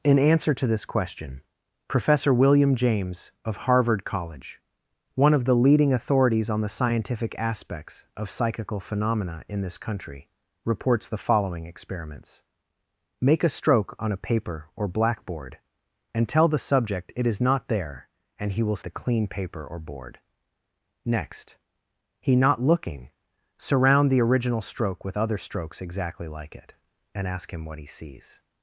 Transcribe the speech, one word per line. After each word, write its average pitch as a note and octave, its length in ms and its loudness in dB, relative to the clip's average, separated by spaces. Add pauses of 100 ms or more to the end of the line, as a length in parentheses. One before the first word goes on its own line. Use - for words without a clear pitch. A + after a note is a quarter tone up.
In C#3+ 140 6
answer D3+ 380 4
to - 100 -2
this A2+ 180 0
question, D2+ 580 -4 (460)
Professor C#3+ 460 2
William C#3 400 6
James A2 580 0 (140)
of - 220 -4
Harvard A#2 360 4
College, E2 560 -8 (540)
one C#3+ 180 4
of C3+ 140 2
the B2+ 80 4
leading C#3 400 6
authorities A#2+ 560 2
on G#2+ 120 0
the G#2 80 -2
scientific A#2 640 -2
aspects - 720 -6 (120)
of G#2+ 140 -4
psychical A2 480 -2
phenomena G#2 680 -2
in G2+ 140 -4
this F#2 160 -4
country, E2 500 -8 (380)
reports A#2 420 0
the G#2+ 120 -6
following F#2 480 0
experiments: E2 760 -12 (800)
"Make C#3+ 220 4
a E3+ 60 2
stroke - 500 2
on G#2+ 120 -2
a F#2+ 120 -6
paper F2 520 -4
or G#2 120 -4
blackboard, F#2 720 -4 (560)
and A2+ 120 2
tell D#3+ 200 4
the D3+ 100 2
subject A2 580 -2
it A#2+ 120 0
is G#2 120 0
not B2+ 280 0
there, E2 420 -4 (300)
and G#2 140 -4
he A2+ 100 0
will G#2 200 0
the - 120 -8
clean A2+ 320 0
paper E2 380 -8
or E2 140 -10
board. C#2 400 -12 (840)
Next, A2+ 500 -4 (640)
he C3 160 2
not C3 240 4
looking, G#2 480 -2 (480)
surround C#3 540 4
the C3 100 4
original A#2+ 400 2
stroke - 460 -4
with F#2+ 100 -6
other G#2+ 220 0
strokes - 420 -8
exactly F2 480 -6
like D2+ 260 -12
it, - 200 -20 (420)
and G2 100 -4
ask F#2 280 -6
him D#2+ 100 -8
what D#2 140 -10
he D2 80 -14
sees. - 560 -14 (200)